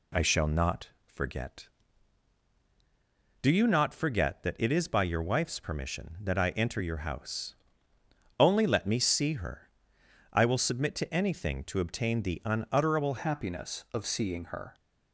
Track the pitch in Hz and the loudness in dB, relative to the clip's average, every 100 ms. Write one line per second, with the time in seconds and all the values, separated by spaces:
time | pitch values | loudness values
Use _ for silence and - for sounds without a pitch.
0 | _ 87 82 87 76 78 85 - - _ | _ 0 2 4 4 4 2 0 -10 _
1 | _ - 67 - 65 - - _ _ _ | _ -6 -4 -4 -8 -12 -20 _ _ _
2 | _ _ _ _ _ _ _ _ _ _ | _ _ _ _ _ _ _ _ _ _
3 | _ _ _ _ 135 175 233 165 147 - | _ _ _ _ 4 4 4 4 2 0
4 | 160 104 73 - 90 - 113 160 160 107 | -2 2 2 2 -4 0 0 0 0 0
5 | 92 82 82 123 170 - - 78 67 - | 2 0 0 -2 -2 -8 -6 -6 -6 -8
6 | - 82 98 92 90 110 117 - 87 80 | -12 -8 -2 2 2 2 -2 -2 -4 -4
7 | 78 64 - - - - _ _ _ _ | -4 -6 -8 -10 -10 -16 _ _ _ _
8 | _ _ _ - 147 208 208 98 95 117 | _ _ _ 4 6 6 2 2 2 0
9 | - - 147 143 78 - - _ _ _ | 0 0 -2 -4 -6 -10 -18 _ _ _
10 | _ - _ - 117 127 - 127 147 - | _ -20 _ 4 4 4 0 0 -2 -2
11 | 151 165 196 160 80 67 - 95 87 - | -2 0 -2 -2 -4 -4 -4 -2 -2 -2
12 | 117 117 95 87 110 110 - 139 156 156 | -2 0 -2 -4 -2 -4 0 2 2 0
13 | 143 123 156 147 101 87 - - - 117 | -2 -2 -4 -4 -4 -6 -8 -12 -8 -8
14 | - - 104 85 82 87 - - _ _ | -6 -4 -2 -4 -6 -10 -10 -18 _ _
15 | _ | _